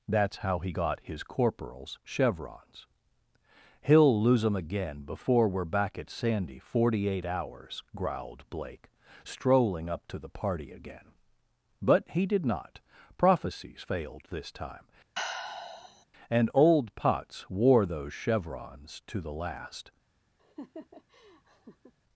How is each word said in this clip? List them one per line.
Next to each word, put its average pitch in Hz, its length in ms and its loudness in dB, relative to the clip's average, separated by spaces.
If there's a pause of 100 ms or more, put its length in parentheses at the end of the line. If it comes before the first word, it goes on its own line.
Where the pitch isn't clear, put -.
That's 104 300 2
how 92 220 0
he 87 140 -4
got 82 300 -2
his - 240 -10
corporal's 67 800 -4
chevrons." 80 800 -4 (960)
"He'll 143 400 8
lose 113 240 4
'em 104 100 2
again 82 460 -4
before 110 460 2
we're 92 180 -2
back 101 320 -2
at - 140 -12
Sandy 98 480 -2
forty 113 480 2
eight 95 180 -2
hours," 85 560 -8 (140)
growled 67 560 -6
Blake, 73 380 -10 (340)
strolling 107 680 2
up 85 160 -4
to 82 140 -10
the 76 100 -12
party 85 420 -4
again. - 420 -18 (680)
But 147 280 4
he 185 180 0
did 190 180 0
not. 87 340 -2 (380)
Prophecies - 640 0
failed 73 500 -6
this 78 220 -8
time, - 380 -12 (1400)
and 117 260 2
old 147 420 4
Potts - 520 -2
wore 110 380 6
those 76 260 -6
chevrons 71 920 -6
to 101 140 -6
the 78 140 -8
last. - 580 -10 (2250)